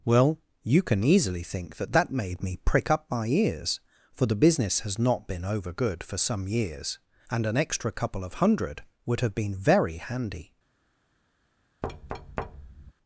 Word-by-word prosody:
"Well, 130 +7 +5 0.2
you 145 +11 +5
can 110 - 0
easily 130 - +4
think 85 -4 -8
that - - -6
that - - +4
made 95 -10 -4
me 95 -2 -5
prick - - +1
up 155 0 +1
my 115 -3 -2
ears, 190 - +1 0.3
for - - 0
the 110 - 0
business 115 - +5
has 100 -3 -4
not 120 -3 +1
been 90 -2 -7
over 100 -3 -4
good - - -2
for - - -9
some 95 -2 0
years, 100 -9 -3 0.3
and 115 -1 -1
an 110 +3 -1
extra 145 -6 0
couple 105 -5 -5
of 90 -1 -10
hundred 200 +3 +1 0.2
would 120 0 -1
have 115 -5 -1
been 105 -3 -3
very 95 -3 +3
handy. 115 0 -7
110 Hz, 160 wpm, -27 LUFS, 95-125 Hz, 0.3 s, Well